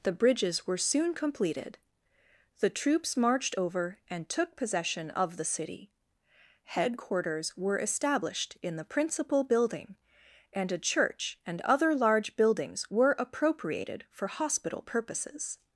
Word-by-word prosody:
The 195 - +2
bridges 200 -3 +3
were 185 0 -1
soon 305 - +3
completed, 220 - -3 0.8
the - - +5
troops 310 0 +1
marched 255 +3 +3
over 180 +1 -2
and 170 -3 -8
took 335 +1 -1
possession 175 - -2
of 180 -2 -1
the 160 - -5
city. 165 +5 -4 0.7
Headquarters 180 - -2
were 195 +2 0
established 285 +4 0
in 175 -2 -5
the 155 - -8
principal 295 - +1
building, 235 -5 +1 0.6
and 190 -1 -2
a 175 - -1
church - - +1
and 170 -1 -6
other 310 +5 +4
large 220 -4 +3
buildings 220 -3 +2
were 255 +7 +5
appropriated 305 - -2
for - - -5
hospital 305 -1 -2
purposes. 235 +5 -4
225 Hz, 130 wpm, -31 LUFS, 180-285 Hz, 0.8 s, the